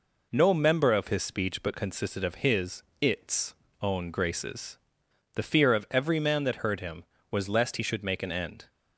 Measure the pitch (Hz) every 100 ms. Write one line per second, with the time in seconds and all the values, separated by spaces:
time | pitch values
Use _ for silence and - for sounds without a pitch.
0 | _ _ _ 120 185 170 151 165 143 107
1 | - 98 - - 92 - 110 - 98 -
2 | 101 98 92 - 139 104 90 - _ _
3 | 143 - - - - _ _ _ 101 92
4 | 87 82 85 - 57 - - - _ _
5 | _ _ _ - - 156 139 110 101 131
6 | 147 160 151 151 139 113 110 98 90 80
7 | - _ _ 104 98 110 120 - 113 107
8 | 98 95 92 85 85 82 - _ _